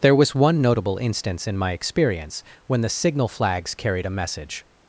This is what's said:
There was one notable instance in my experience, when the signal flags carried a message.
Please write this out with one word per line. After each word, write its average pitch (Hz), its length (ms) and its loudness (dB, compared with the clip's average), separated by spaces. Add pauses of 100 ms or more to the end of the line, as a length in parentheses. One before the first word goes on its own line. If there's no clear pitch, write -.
There 139 140 8
was 139 180 4
one 151 280 4
notable 110 360 2
instance 104 480 -4
in 98 140 -4
my 92 140 -2
experience, 87 720 -2 (240)
when 127 120 0
the 113 100 0
signal 143 380 0
flags 92 480 -2
carried 92 300 -2
a 92 100 -4
message. 87 500 -8 (220)